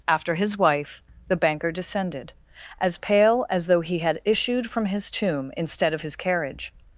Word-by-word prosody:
After 165 +1 +1
his 205 +5 -1
wife 145 -6 +1 0.3
the 185 - +1
banker 165 0 0
descended, 180 -5 -3 0.5
as 185 -2 0
pale 210 +4 +4
as 180 -2 -1
though 175 -1 +4
he 170 +1 -4
had 160 -1 -1
issued 230 +3 +1
from 230 -2 -2
his 200 0 0
tomb 145 -10 -1
instead 160 -1 +1
of 160 - -4
his 155 -1 -2
carriage. 175 -7 -3
175 Hz, 170 wpm, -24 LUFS, 160-205 Hz, 0.5 s, pale